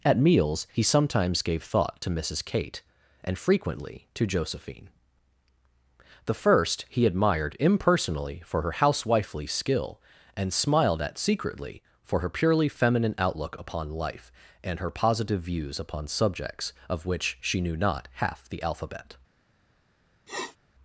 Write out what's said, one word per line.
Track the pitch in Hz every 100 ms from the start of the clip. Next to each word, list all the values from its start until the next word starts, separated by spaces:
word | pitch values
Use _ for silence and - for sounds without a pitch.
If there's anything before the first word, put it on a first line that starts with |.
At | 147 117
meals | 156 147 76 80 -
he | -
sometimes | 107 147 147 113 92 87
gave | - 82
thought | - 107 - -
to | -
Missus | 82 - 78
Kate, | - 113 76 - _ _ _ _
and | - 92
frequently | - 196 - 69 71 - _
to | - 110
Josephine. | 92 78 78 - 62 - _ _ _ _ _ _ _ _ _ _ _ _ -
The | -
first | 110 214 156 85 - -
he | - 117
admired | 87 104 80 76 -
impersonally | 156 202 - 180 - 76 71 87 -
for | 85
her | 78
housewifely | - 147 143 110 113 - - 76
skill, | - - 127 57 - _ - _ -
and | 95
smiled | - - 151 127 82
at | 76 -
secretly | - 214 - - 67 - _ _
for | - 85
her | 87
purely | - 160 160 151
feminine | - 120 120 113 -
outlook | 92 80 73 -
upon | - 85 76
life | 80 78 - - - - _
and | 95 87
her | 87
positive | - 110 113 107 101
views | 85 85 71 71
upon | - 76 76
subjects | - 110 87 62 - - - -
of | 90 87
which | 87 - -
she | - 95
knew | 87 80
not | 98 73 -
half | - - - -
the | -
alphabet. | 82 - - - - - _ _ _ _ _ _ _ _ _ _ - - - _ _ _